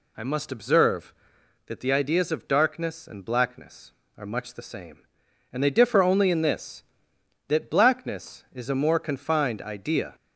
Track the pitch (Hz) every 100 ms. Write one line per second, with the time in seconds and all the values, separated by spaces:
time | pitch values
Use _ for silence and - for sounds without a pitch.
0 | _ - 117 147 - 120 117 165 135 92
1 | - _ _ _ _ _ _ 120 127 139
2 | 135 170 180 143 - 139 156 - 165 -
3 | - 104 95 120 123 - 76 - - _
4 | _ - 104 120 - - - 107 85 -
5 | _ _ _ _ _ 127 143 139 240 208
6 | 180 190 196 165 156 101 - - _ _
7 | _ _ _ _ _ 151 - 165 233 247
8 | 127 98 - - _ 127 117 135 151 165
9 | - 139 - 156 139 104 104 104 120 156
10 | 76 - _